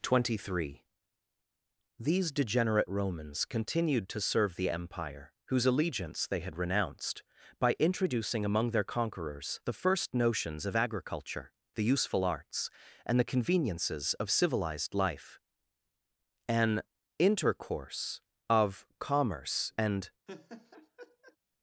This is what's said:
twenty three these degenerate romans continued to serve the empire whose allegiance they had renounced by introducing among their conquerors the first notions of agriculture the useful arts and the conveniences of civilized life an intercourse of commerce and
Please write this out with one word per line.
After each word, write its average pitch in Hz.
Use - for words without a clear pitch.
twenty 120
three 82
these 165
degenerate 113
romans 90
continued 127
to 110
serve 104
the 92
empire 80
whose 127
allegiance 127
they 95
had 82
renounced 90
by 120
introducing 135
among 107
their 107
conquerors 85
the 120
first -
notions 113
of 98
agriculture 92
the 110
useful 110
arts -
and 123
the 120
conveniences 117
of -
civilized 95
life 92
an 113
intercourse 135
of 107
commerce 117
and 104